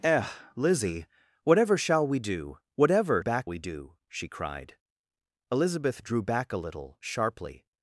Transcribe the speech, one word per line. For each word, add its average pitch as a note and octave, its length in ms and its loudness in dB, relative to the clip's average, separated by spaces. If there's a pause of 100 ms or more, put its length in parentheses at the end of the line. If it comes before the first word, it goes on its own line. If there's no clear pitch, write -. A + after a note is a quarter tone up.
"Eh, D3+ 240 4 (280)
Lizzie, A2+ 500 0 (380)
whatever G3+ 340 6
shall D#3 300 2
we C#3 100 0
do, F2+ 400 -6 (180)
whatever D3+ 460 4
back A#2 320 -2
we F2 120 -6
do!" D#2 380 -12 (120)
she - 200 -10
cried. C#2+ 460 -10 (760)
Elizabeth D3 520 0
drew A#2 180 0
back A#2+ 320 -2
a G#2+ 40 -4
little, D#2+ 440 -8
sharply. F2+ 640 -6 (180)